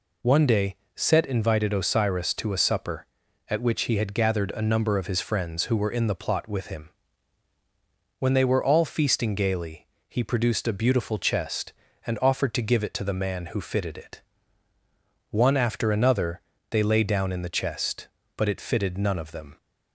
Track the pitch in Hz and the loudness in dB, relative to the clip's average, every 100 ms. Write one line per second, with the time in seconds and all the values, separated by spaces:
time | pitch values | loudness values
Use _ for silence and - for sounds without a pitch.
0 | _ _ 120 151 143 107 98 - _ - | _ _ 2 4 6 4 2 -6 _ -6
1 | - 160 160 123 110 107 104 101 90 113 | 4 4 4 0 2 2 2 0 0 0
2 | 104 90 87 - 107 95 - 104 - 80 | 0 0 -4 -4 -4 -2 0 0 -2 -8
3 | - _ _ _ - 107 120 110 - 107 | -12 _ _ _ -6 -2 0 0 0 0
4 | 101 101 110 107 98 - 110 113 107 101 | 0 0 2 2 -2 0 0 2 2 0
5 | 92 92 - 104 85 82 - 110 104 120 | 0 -4 -2 -4 -2 -6 -2 0 0 0
6 | 113 95 - 92 - 101 - 82 73 _ | -2 -2 -2 -2 -2 -6 -4 -12 -12 _
7 | _ _ _ _ _ _ _ _ _ _ | _ _ _ _ _ _ _ _ _ _
8 | _ _ 131 135 131 127 131 160 160 - | _ _ 2 4 4 2 4 2 2 0
9 | 147 - 113 101 98 92 82 78 _ _ | 0 0 0 0 0 0 -4 -10 _ _
10 | _ - 113 117 120 110 117 101 117 123 | _ -4 -2 0 2 0 -2 0 2 2
11 | - 107 - 95 80 - - _ _ _ | 0 -4 0 -2 -2 -8 -10 _ _ _
12 | - 117 131 135 127 - 110 120 104 - | -6 0 0 2 0 -2 2 0 0 -4
13 | 98 92 95 92 87 104 - 107 85 78 | -4 -2 -2 -4 -6 -8 -2 -4 -4 -10
14 | - - _ _ _ _ _ _ _ _ | -16 -20 _ _ _ _ _ _ _ _
15 | _ _ _ 107 127 139 120 - 113 107 | _ _ _ 2 4 4 0 0 0 4
16 | 127 107 85 85 _ _ _ 110 107 110 | 4 2 0 -4 _ _ _ 0 2 2
17 | 104 101 95 90 87 - 90 78 - - | 2 0 0 -4 -4 -4 -6 -6 -8 -8
18 | - _ _ - 104 98 - 120 98 90 | -16 _ _ -2 -2 -2 -2 -2 -2 -2
19 | 101 90 78 80 76 73 _ _ _ | -2 -2 -6 -10 -12 -20 _ _ _